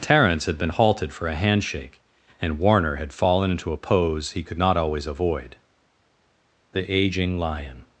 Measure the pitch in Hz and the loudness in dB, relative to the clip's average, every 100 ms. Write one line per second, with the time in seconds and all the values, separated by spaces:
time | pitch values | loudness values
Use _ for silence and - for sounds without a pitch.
0 | - 151 110 82 - 78 87 - 110 101 | 4 4 4 2 -2 -2 -2 2 2 2
1 | 76 - 82 78 101 104 - 73 64 _ | -4 -6 -6 0 2 2 -2 -8 -12 _
2 | _ _ _ _ 82 78 95 107 80 71 | _ _ _ _ -4 2 4 4 2 -4
3 | 76 - 92 92 95 87 - 76 - 98 | -8 0 2 4 2 -2 -4 -6 0 2
4 | 85 78 76 90 80 82 92 87 80 76 | 2 -2 -4 -8 -8 0 2 2 0 -2
5 | 73 73 87 73 62 - _ _ _ _ | -6 -2 -2 -2 -8 -20 _ _ _ _
6 | _ _ _ _ _ _ _ 98 92 95 | _ _ _ _ _ _ _ -6 -2 0
7 | 98 92 90 87 82 76 69 64 - _ | 2 0 -2 0 -2 -4 -8 -14 -20 _